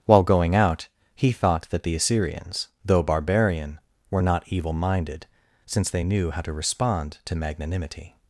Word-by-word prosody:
While 105 -3 +9
going 90 -1 +3
out, 100 -7 +3 0.3
he 130 - +2
thought 85 -7 +1
that 85 - -3
the 85 -1 -2
Assyrians, 90 -1 0 0.2
though 90 -3 +4
barbarian, 80 -1 +1 0.3
were 95 -1 0
not 85 -2 +1
evil 85 -4 -4
minded, 80 -2 -2 0.4
since 100 -3 0
they 90 -1 -2
knew 90 -1 0
how 85 +2 -6
to 80 - -7
respond 80 - -1
to 90 - -5
magnanimity. 80 +1 -7
85 Hz, 160 wpm, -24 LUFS, 80-95 Hz, 0.4 s, While